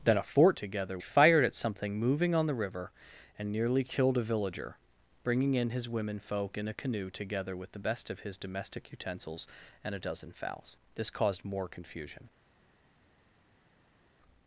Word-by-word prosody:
Then 115 -2 +6
a 100 - +1
fort 170 +6 +7
together 95 - -5
fired 150 - +8
at - - +2
something 105 -2 0
moving 145 +10 +2
on 160 -1 +4
the 150 - 0
river, 95 -6 -4 0.5
and 105 0 -4
nearly 120 +5 +2
killed 130 0 +2
a - - +3
villager 110 -5 -3 0.5
bringing 130 +3 +2
in 120 -2 +1
his 120 0 -3
women 105 -3 -3
folk 100 -1 -4
in 105 +1 -3
a 110 - -5
canoe 105 -7 -4
together 95 -1 -5
with 90 +1 -11
the - - -12
best 110 +4 -3
of - - -6
his 100 -3 -7
domestic 95 0 -7
utensils 85 -3 -6 0.4
and - - -4
a - - -4
dozen - - -5
fowls. - - -9 0.2
This - - +2
caused 95 -3 0
more 95 -1 -4
confusion. 85 -3 -12
105 Hz, 165 wpm, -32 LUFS, 95-125 Hz, 0.5 s, fired